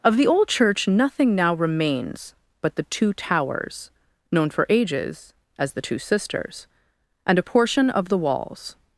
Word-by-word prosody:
Of 230 0 +5
the 280 - +5
old 415 +5 +4
church 205 -6 +2
nothing 255 +3 +3
now 170 -2 +3
remains 160 -5 -3 0.3
but - - -3
the - - -6
two 210 -2 0
towers, 165 -7 -4 0.4
known 160 -2 +2
for - - 0
ages 230 +2 -1 0.2
as - - -2
the - - -7
Two - - -5
Sisters, 210 -1 -4 0.6
and 190 -1 +4
a 180 - +3
portion 245 +4 +3
of 195 -7 -1
the 200 - +1
walls. 145 -7 -4
200 Hz, 160 wpm, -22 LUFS, 165-235 Hz, 0.6 s, Of